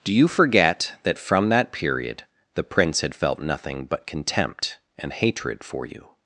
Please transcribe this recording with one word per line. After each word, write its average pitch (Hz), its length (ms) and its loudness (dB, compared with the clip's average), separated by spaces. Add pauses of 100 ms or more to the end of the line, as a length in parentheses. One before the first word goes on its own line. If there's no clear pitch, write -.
Do 98 100 -2
you 135 140 6
forget 107 640 4 (100)
that 87 140 0
from 98 320 2
that 120 220 2
period 64 520 -6 (320)
the 80 80 -2
prince 82 380 2
had 71 120 -4
felt 71 260 -2
nothing 71 460 -6
but 73 220 -4
contempt - 680 -4 (200)
and 71 160 -10
hatred - 500 -2
for 65 220 -10
you?" - 260 -20 (140)